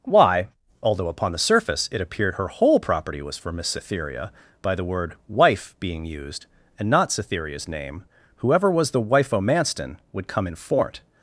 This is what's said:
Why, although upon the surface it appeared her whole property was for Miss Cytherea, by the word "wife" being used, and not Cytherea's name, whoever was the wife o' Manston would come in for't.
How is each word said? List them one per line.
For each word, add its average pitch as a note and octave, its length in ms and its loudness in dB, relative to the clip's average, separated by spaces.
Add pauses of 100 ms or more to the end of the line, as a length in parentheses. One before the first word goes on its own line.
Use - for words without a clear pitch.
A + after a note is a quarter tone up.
Why, G#2 440 6 (340)
although F#2+ 260 0
upon F2 240 -2
the E2 60 -6
surface - 540 0
it G2+ 100 -4
appeared F#2+ 340 -2
her F#2+ 120 -2
whole C#4 320 4
property D#2 420 -2
was C#2+ 160 -10
for - 140 -8
Miss E2+ 160 -6
Cytherea, D2 640 -6 (300)
by F#2+ 140 0
the F#2 80 -4
word F2 320 -4 (120)
"wife" A#2 520 2
being E2 260 -6
used, D2 420 -12 (320)
and G#2 100 -2
not E3+ 220 2
Cytherea's D#2+ 560 -4
name, D2+ 380 -10 (320)
whoever F#3 340 4
was E3 200 2
the B2+ 100 2
wife C3 320 2
o' G#2 60 2
Manston G2+ 580 0 (140)
would F#2+ 160 -6
come G2 200 -2
in E2+ 100 -6
for't. - 460 -2 (220)